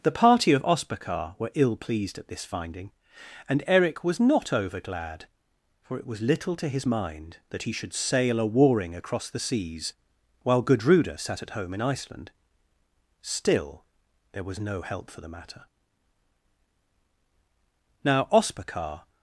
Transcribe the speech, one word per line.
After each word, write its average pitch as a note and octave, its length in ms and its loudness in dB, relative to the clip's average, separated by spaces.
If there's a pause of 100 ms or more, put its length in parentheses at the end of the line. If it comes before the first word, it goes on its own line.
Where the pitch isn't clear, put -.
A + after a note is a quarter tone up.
The D#3 80 2
party A#3 400 6
of C3 140 2
Ospakar F2 720 -2
were A2+ 160 -6
ill B2+ 240 2
pleased G#2 400 -6
at - 100 -14
this - 160 -12
finding, F2+ 480 -10 (560)
and C#3+ 200 0
Eric F3+ 360 4
was F3 160 -2
not B3 320 4
over G2 280 -2
glad, E2 460 -10 (580)
for B2+ 160 -8
it - 80 -12
was A2 140 -8
little D#3+ 340 0
to E3 140 -6
his C3+ 180 -2
mind E2+ 540 -2 (100)
that G2 140 -8
he A2+ 100 -6
should G2 200 -10
sail B2+ 460 0
a A2+ 60 2
warring A2 500 4
across - 340 -8
the - 120 -8
seas, E2 520 -4 (500)
while B2+ 200 2
Gudruda A#2+ 540 4
sat - 260 -8
at - 80 -14
home F#2 220 -6
in G2 80 -6
Iceland. B2+ 500 -6 (920)
Still, E2 600 0 (480)
there G2 140 -8
was F#2+ 160 -8
no G#2 220 -4
help - 280 -10
for - 100 -18
the D#2+ 80 -14
matter. - 360 -16 (2500)
Now C3+ 260 2
Ospakar E2+ 720 0 (200)